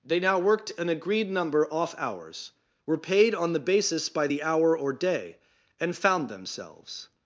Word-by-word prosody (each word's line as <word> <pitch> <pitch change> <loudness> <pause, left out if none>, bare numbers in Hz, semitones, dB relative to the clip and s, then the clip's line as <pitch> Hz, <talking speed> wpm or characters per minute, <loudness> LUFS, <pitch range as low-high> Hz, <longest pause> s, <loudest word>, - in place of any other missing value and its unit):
They 165 +2 +1
now 185 +1 +3
worked 215 +3 +2
an 170 0 -2
agreed 190 +6 -1
number 160 -5 +1
off 165 +1 -2
hours, - - -8 0.3
were 160 +2 0
paid 195 +8 +4
on 170 -4 -1
the 160 - 0
basis 185 -5 +1
by 150 -2 0
the 145 +1 -2
hour 160 +1 +3
or 140 -2 -3
day, 130 - -3 0.4
and 170 +1 -2
"found" 190 -3 +2
themselves. 95 -3 -11
170 Hz, 175 wpm, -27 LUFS, 155-190 Hz, 0.4 s, paid